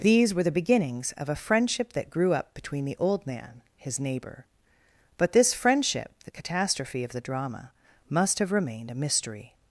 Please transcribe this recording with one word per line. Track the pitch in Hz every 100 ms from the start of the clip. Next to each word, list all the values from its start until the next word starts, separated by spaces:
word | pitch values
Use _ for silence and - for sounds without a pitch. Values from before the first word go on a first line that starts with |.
These | 208 226 233
were | 180
the | 175
beginnings | 160 170 247 143 120 127
of | - 143
a |
friendship | 147 - 220 240 - 240
that | 143 -
grew | 160 180
up | 156 -
between | - - 143
the | 139 -
old | 180 202 135
man | 120 - 117 _ _
his | 139 123
neighbor; | 139 131 - - - _ _ _ _ _ _ -
but | 175
this | 226 240
friendship | - 247 277 269 - - _
the | -
catastrophe | - - 175 190 - 135 131
of | 120
the | 123
drama | 127 131 135 110 123 _ _ _ _
must | 156 190 -
have | 190
remained | 202 151 110 117
a |
mystery. | 127 147 - 117 104 117 _ _